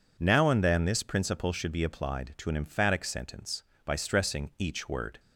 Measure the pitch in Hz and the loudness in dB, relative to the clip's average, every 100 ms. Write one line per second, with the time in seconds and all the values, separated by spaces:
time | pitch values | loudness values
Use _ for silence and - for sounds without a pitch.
0 | _ _ 87 123 156 120 92 85 85 110 | _ _ 4 6 6 6 4 4 2 0
1 | - 101 95 92 90 87 85 82 80 - | -2 -2 -2 -2 -2 -2 -4 -2 -2 -2
2 | 69 67 65 - 85 78 78 - 104 92 | -4 -4 -8 -8 -4 -2 -2 0 2 2
3 | - - 62 - - - _ _ - 76 | -2 -8 -8 -12 -10 -10 _ _ -4 -4
4 | - 101 - 71 73 - 87 - - 67 | 0 0 0 -4 -6 -4 -4 -4 -6 -6
5 | 55 - _ | -6 -12 _